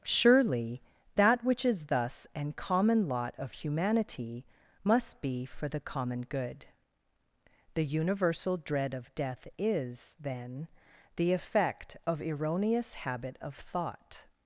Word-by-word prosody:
Surely, 130 - +6 0.3
that 230 +4 +7
which 255 +1 +2
is 210 -11 +2
thus 125 -3 -1
an 150 -1 -4
common 200 +4 +3
lot 120 -2 -2
of 135 -2 -7
humanity 150 - -1 0.4
must 230 +3 +2
be 125 -3 -3
for 150 +3 -6
the 150 +1 -4
common 125 -3 -4
good. 125 0 -5 1.1
The 160 - +2
universal 170 +3 +1
dread 140 -4 -2
of 125 -2 -9
death 135 -4 -4
is, 145 - -2
then, 130 +1 -7 0.5
the 175 +1 +3
effect 185 +1 0
of 165 -2 0
erroneous 180 +10 0
habit 130 0 -6
of 140 - -9
thought. 175 +3 -7
155 Hz, 125 wpm, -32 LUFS, 130-200 Hz, 1.1 s, that